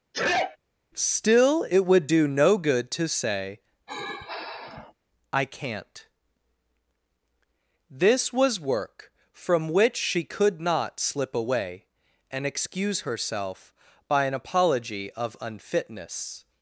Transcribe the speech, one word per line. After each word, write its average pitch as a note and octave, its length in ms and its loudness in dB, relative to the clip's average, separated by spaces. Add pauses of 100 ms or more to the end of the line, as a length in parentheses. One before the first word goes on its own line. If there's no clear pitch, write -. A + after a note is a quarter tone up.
(920)
Still C4 760 4
it F#3 100 6
would F3+ 260 4
do D#3 220 4
no D3 300 4
good C3+ 340 0
to E3 160 -4
say," G2+ 540 -4 (1700)
I C3+ 120 0
can't." - 640 -10 (1800)
This G3 420 2
was B3 260 2
work B2+ 520 -4 (200)
from D#3+ 380 0
which G3 260 4
she - 280 -2
could G3+ 360 0
not D#3+ 400 -2
slip - 360 -4
away, A2 500 -2 (460)
and C3+ 140 -6
excuse F#3+ 560 -4
herself G#2 720 -6 (360)
by C#3 180 2
an C3+ 80 -2
apology B2+ 800 0
of A#2 300 -6
unfitness. - 1040 -8 (160)